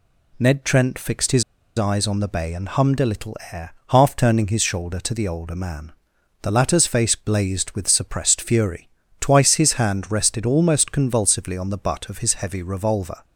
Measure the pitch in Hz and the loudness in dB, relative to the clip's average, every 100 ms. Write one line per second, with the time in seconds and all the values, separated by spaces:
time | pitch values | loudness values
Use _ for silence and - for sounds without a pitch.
0 | _ _ _ - 123 139 - 135 127 - | _ _ _ 2 2 2 2 2 2 -2
1 | - 113 - 127 110 _ _ - 101 104 | -8 -4 0 0 0 _ _ -2 0 0
2 | 107 101 101 87 82 85 95 - 135 139 | -2 -2 -2 -4 -4 -6 -4 2 2 2
3 | 127 101 110 - - 85 85 - - 123 | 0 -2 -8 -12 -12 -12 -12 -16 2 6
4 | 139 - 123 113 104 110 - 92 87 90 | 6 4 2 4 0 0 -2 -4 -6 -8
5 | - 113 101 85 82 85 92 76 80 - | -6 -4 -4 -6 -8 -8 -8 -8 -14 -20
6 | _ _ _ _ 101 110 127 170 - 120 | _ _ _ _ 0 0 2 2 2 2
7 | 113 - - 107 98 95 - - 90 - | 0 0 0 0 0 -2 -6 -6 -2 -2
8 | - 95 - - - 117 104 85 _ _ | -2 -4 -2 -2 2 2 2 -4 _ _
9 | _ _ - 139 135 - 151 - 110 98 | _ _ 4 4 6 2 2 2 0 0
10 | - 107 - 117 113 147 170 147 - - | -2 -2 -2 -2 0 2 4 2 0 0
11 | 131 117 98 - 92 92 95 98 92 73 | 0 2 0 -2 -4 -6 -4 -2 -4 -4
12 | - 98 117 - 95 95 87 95 110 107 | -8 -6 -4 -4 -4 -6 -6 -4 -2 -2
13 | 90 - _ | -4 -12 _